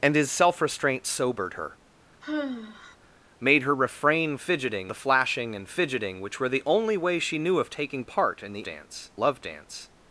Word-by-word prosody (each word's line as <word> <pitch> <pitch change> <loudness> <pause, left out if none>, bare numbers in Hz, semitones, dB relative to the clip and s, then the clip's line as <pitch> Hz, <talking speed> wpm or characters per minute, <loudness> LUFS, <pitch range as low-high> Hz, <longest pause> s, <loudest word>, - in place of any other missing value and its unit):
And 140 +1 +5
his 150 -3 +3
self 175 0 +4
restraint 140 -3 0
sobered 125 0 -2
her, - - -10 1.6
made 140 +1 +7
her 145 +2 +2
refrain 145 +3 +2
fidgeting 130 - -2
the - - -6
flashing 130 -4 +1
and 100 -1 -12
fidgeting 130 - -2
which 100 +6 -9
were 130 - +1
the 135 0 0
only 220 -1 +2
way 175 -1 0
she 160 0 -1
knew 175 +4 +1
of - - 0
taking 140 -3 -5
part 120 - -1
in 100 - -12
the 105 +2 -11
dance - - -12
love - - +1
dance. - - -13
140 Hz, 170 wpm, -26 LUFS, 125-160 Hz, 1.6 s, made